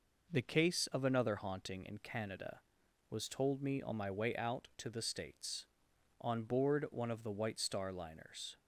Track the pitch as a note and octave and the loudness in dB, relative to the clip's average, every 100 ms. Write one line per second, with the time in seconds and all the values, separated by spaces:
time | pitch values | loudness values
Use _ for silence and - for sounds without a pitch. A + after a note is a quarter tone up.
0 | _ _ _ D#3+ - D#3+ E3 - - C#3 | _ _ _ 0 4 6 6 4 0 2
1 | C3 C3 A2 G2+ G2+ F#2 - F#2+ - G#2 | 4 6 4 2 0 -4 -4 -6 -6 -10
2 | - A#2 G2+ F#2 - - _ _ _ _ | -6 -4 -4 -4 -8 -10 _ _ _ _
3 | _ A2+ - - C3+ C#3 C#3 C#3 - A2 | _ -4 -4 0 2 2 0 0 -2 -2
4 | G2 G2 A#2 - A#2 B2+ - - A#2 A2+ | 0 2 2 2 0 -2 -6 -10 -6 -4
5 | - - D#2 - - - - _ _ _ | -4 -4 -8 -8 -8 -8 -10 _ _ _
6 | _ _ B2+ A2+ A2+ B2 C3+ D3 D3 A#2 | _ _ -2 -2 2 4 4 4 0 -2
7 | A#2 A2+ A2+ G2+ A2 A2 - G#2 F#2+ F#2 | -2 -2 -4 0 0 0 -2 0 -2 -4
8 | E2 D#2+ - - - - | -8 -12 -14 -10 -10 -12